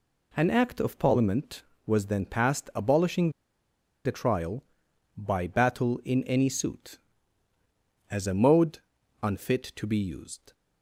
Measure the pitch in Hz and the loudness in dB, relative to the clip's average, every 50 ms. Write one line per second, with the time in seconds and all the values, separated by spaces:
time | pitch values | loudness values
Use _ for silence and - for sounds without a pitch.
0 | _ _ _ _ _ _ _ - 156 190 - 240 247 247 - - - - - _ | _ _ _ _ _ _ _ 0 0 2 4 2 0 0 -2 -4 -4 -4 -2 _
1 | - 135 110 123 113 98 92 135 - _ - - _ _ _ _ _ - 107 107 | 2 2 4 4 2 2 0 -2 -4 _ -18 -20 _ _ _ _ _ 0 0 0
2 | 98 101 104 101 98 - - 113 120 131 147 - _ - _ 110 101 110 139 160 | 0 0 -2 -2 -2 -4 -2 0 0 0 0 -2 _ -8 _ -4 0 2 2 2
3 | 180 170 - 180 175 165 - _ _ _ _ _ _ _ _ _ _ _ _ _ | 2 0 0 0 -2 -2 -2 _ _ _ _ _ _ _ _ _ _ _ _ _
4 | _ 127 110 - - 127 107 87 82 82 104 139 _ _ _ _ _ _ _ _ | _ -6 -6 -2 -2 0 0 0 -2 -6 -8 -10 _ _ _ _ _ _ _ _
5 | _ _ _ - 104 101 101 92 90 90 - 120 123 123 - - 127 120 123 - | _ _ _ -12 -4 -2 -2 -2 -2 -2 2 2 2 2 2 0 -2 -2 -2 -4
6 | - 131 127 131 131 - 127 127 135 135 - - - 123 - - _ - - _ | -4 -2 -2 -2 0 0 0 2 2 0 0 -2 -4 -4 -6 -8 _ -20 -20 _
7 | _ _ _ _ _ _ _ _ _ _ _ _ _ _ _ _ _ _ _ _ | _ _ _ _ _ _ _ _ _ _ _ _ _ _ _ _ _ _ _ _
8 | _ _ 104 104 92 98 92 98 117 139 156 165 165 156 - - _ _ _ _ | _ _ -6 -4 -4 -2 0 4 6 6 6 6 4 2 -2 -14 _ _ _ _
9 | _ _ _ _ - 104 98 - - - 127 127 - - _ - - 107 107 104 | _ _ _ _ -4 -4 -4 -4 -2 -2 -2 -2 -2 -10 _ -8 -4 -2 -2 -2
10 | 101 90 69 67 - - - - _ - _ _ _ _ _ _ | -2 -4 -8 -10 -12 -16 -18 -18 _ -20 _ _ _ _ _ _